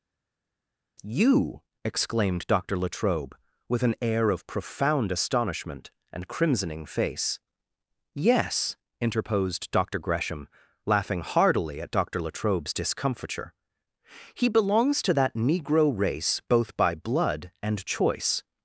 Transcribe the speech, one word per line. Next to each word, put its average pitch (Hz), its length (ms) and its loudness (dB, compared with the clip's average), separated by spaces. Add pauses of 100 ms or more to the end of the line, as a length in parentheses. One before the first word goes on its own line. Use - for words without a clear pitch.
(1040)
"You!" 120 600 2 (220)
exclaimed 98 640 0
Doctor 95 300 0
Latrobe, 87 600 -2 (320)
with 120 160 0
an 117 160 2
air 113 300 2
of 87 160 -2
profound 131 680 -2
astonishment 87 760 -2 (220)
and 90 140 -8
crimsoning 90 640 -2
face. - 500 -2 (760)
"Yes;" 156 600 0 (260)
interposed 104 680 -2
Doctor 92 300 0
Gresham, 82 480 -4 (360)
laughing 101 360 0
heartily 92 600 0
at 85 120 -10
Doctor 92 280 0
Latrobe's 82 520 -2
discomfiture. - 800 -6 (840)
"He 247 140 0
belongs 220 540 2
to 185 100 2
that 135 220 2
negro 147 600 2
race 82 540 -2
both 120 280 2
by 87 200 2
blood 95 560 -2 (100)
and 107 240 -2
choice. - 580 -2 (220)